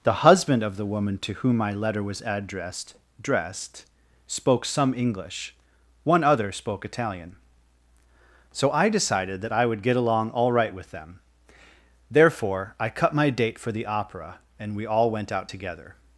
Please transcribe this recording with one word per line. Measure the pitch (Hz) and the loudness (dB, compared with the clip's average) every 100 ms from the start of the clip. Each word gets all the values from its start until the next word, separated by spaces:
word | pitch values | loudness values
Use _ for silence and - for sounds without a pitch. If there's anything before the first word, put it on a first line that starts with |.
The | - | 2
husband | 101 - 190 - 123 | 6 8 8 6 0
of | 107 98 | 0 -4
the | |
woman | 101 104 101 98 | -4 -2 -2 -2
to | - | -6
whom | 98 131 117 | -2 2 2
my | 104 | 0
letter | 101 110 104 | -2 -2 -2
was | 101 95 | -4 -6
addressed | 113 104 95 95 87 - - - _ - | -6 -6 -6 -8 -8 -10 -14 -20 _ -10
dressed, | 107 117 85 - - - - _ _ _ - | -2 -2 -2 -10 -14 -16 -20 _ _ _ -12
spoke | - - 123 | -2 2 2
some | - - 135 | 2 0 0
English, | 123 123 95 80 - - _ _ _ _ _ | 2 -2 -2 -8 -12 -12 _ _ _ _ _
one | 143 170 | 2 4
other | 147 139 101 | 4 4 0
spoke | - - 98 | -6 -8 -8
Italian. | - - 113 90 85 92 _ _ _ _ _ _ _ _ _ _ _ | -8 -6 -6 -6 -12 -20 _ _ _ _ _ _ _ _ _ _ _
So | - 135 | -2 0
I | 147 202 | 2 2
decided | 208 - 101 92 95 | 2 0 -2 -2 -6
that | 113 | -2
I | 110 | 0
would | 120 110 | 0 0
get | 123 | 0
along | 123 117 113 110 | 2 2 2 0
all | 120 123 | 0 2
right | 120 110 | 2 0
with | 92 - | -4 -14
them; | 87 78 92 _ _ _ - - - _ _ _ | -16 -16 -20 _ _ _ -20 -20 -20 _ _ _
therefore, | 135 160 - 104 95 101 - | 6 6 4 -4 -4 -6 -6
I | 110 | -6
cut | - 165 | 0 0
my | 147 147 | 2 0
date | 123 113 - | 2 -2 -2
for | - | -6
the | 107 | -6
opera | 107 107 101 90 80 92 _ - | -2 -4 -4 -12 -14 -16 _ -12
and | 104 | -8
we | 104 | -6
all | 107 110 117 | 0 2 2
went | 110 98 | 0 -4
out | 98 95 | -6 -6
together. | 98 95 85 80 - _ | -10 -10 -12 -16 -20 _